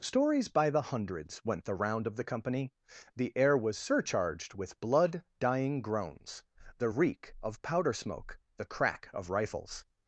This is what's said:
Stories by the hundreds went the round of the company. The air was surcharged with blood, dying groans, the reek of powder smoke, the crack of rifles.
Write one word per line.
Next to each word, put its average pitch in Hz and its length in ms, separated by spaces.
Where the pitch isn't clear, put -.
Stories 285 440
by 151 240
the 147 100
hundreds 95 640
went 101 200
the 101 100
round 104 320
of 107 80
the 113 80
company. 127 500
The 123 220
air 139 180
was 110 220
surcharged 95 760
with 98 240
blood, 165 440
dying 131 460
groans, 104 600
the 120 100
reek 123 560
of 110 200
powder 165 300
smoke, - 460
the 107 60
crack - 480
of 90 160
rifles. 98 580